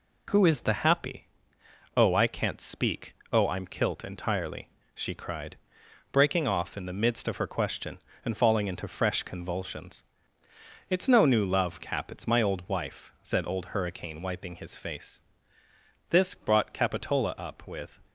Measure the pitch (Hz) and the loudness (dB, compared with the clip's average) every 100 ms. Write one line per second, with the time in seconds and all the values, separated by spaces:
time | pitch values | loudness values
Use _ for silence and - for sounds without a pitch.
0 | _ _ - 202 180 156 - 107 160 175 | _ _ 0 4 6 4 0 2 2 2
1 | - - _ _ _ _ - - _ - | -2 -10 _ _ _ _ -20 -20 _ 4
2 | 107 90 117 - 104 - - - 120 - | 6 6 2 0 -4 -2 -8 -2 -2 -2
3 | - _ _ 120 95 92 92 - 110 82 | -12 _ _ 2 2 -2 -6 -2 -2 -2
4 | - 98 - 101 82 82 - _ _ - | -8 -6 -2 -2 -2 -8 -12 _ _ -10
5 | - 87 - 80 73 - _ _ - - | -8 -6 -6 -6 -8 -12 _ _ -20 -20
6 | _ 139 143 175 139 92 87 - 92 92 | _ 2 2 2 0 0 -2 -6 -6 0
7 | 117 117 - 101 98 - 104 - 80 76 | 0 0 -6 -4 -4 -2 -2 -2 -8 -10
8 | _ - 120 107 113 110 101 90 98 - | _ -8 -6 2 4 4 0 -4 -8 0
9 | 110 - - 90 87 90 92 - 82 - | 0 0 -4 -6 -4 -6 -6 -10 -12 -18
10 | _ _ _ _ _ - - - _ 185 | _ _ _ _ _ -20 -20 -20 _ -2
11 | - 247 147 117 98 95 90 - - 76 | 4 6 6 4 4 2 0 -4 -6 -6
12 | - - - 120 107 95 90 95 73 - | -6 -8 0 2 2 0 -2 -4 -4 -10
13 | - _ - 95 85 92 90 104 90 - | -20 _ -2 -2 0 -6 -4 -4 -4 -6
14 | 85 78 92 92 90 87 85 - 87 73 | -10 -6 -6 -6 -8 -10 -12 -10 -8 -8
15 | - - _ _ _ _ _ _ _ _ | -10 -16 _ _ _ _ _ _ _ _
16 | _ 175 190 - - 107 - - 120 - | _ 2 2 -4 4 4 4 0 0 0
17 | - 143 101 - 85 - - 80 76 - | 0 0 0 -2 -8 -10 -10 -10 -10 -14
18 | _ | _